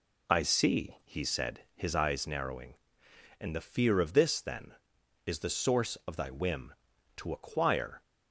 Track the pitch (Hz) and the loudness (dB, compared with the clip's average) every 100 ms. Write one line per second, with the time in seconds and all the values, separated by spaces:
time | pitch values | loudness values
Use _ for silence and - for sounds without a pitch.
0 | _ _ - 85 - - 185 131 - - | _ _ 2 4 4 4 4 2 -2 -14
1 | _ 78 69 - 60 - - - 87 80 | _ -8 -4 -2 -4 -6 -20 -6 -2 0
2 | 76 69 - 73 67 64 62 - _ _ | 0 0 -4 -4 -4 -8 -12 -20 _ _
3 | - - - - 92 80 - - 120 95 | -20 -20 -20 -10 -6 -6 -6 0 4 4
4 | 82 110 160 - - 64 - - _ _ | 6 6 4 0 -6 -10 -12 -20 _ _
5 | _ _ - - 87 - - 123 113 - | _ _ -6 -4 -4 -2 2 2 0 -6
6 | - 80 67 67 90 73 60 - _ _ | -8 -6 -8 -2 -2 -2 -8 -20 _ _
7 | _ - 87 76 - - 160 80 57 - | _ -10 -8 -8 -6 0 2 2 -2 -10
8 | _ _ _ | _ _ _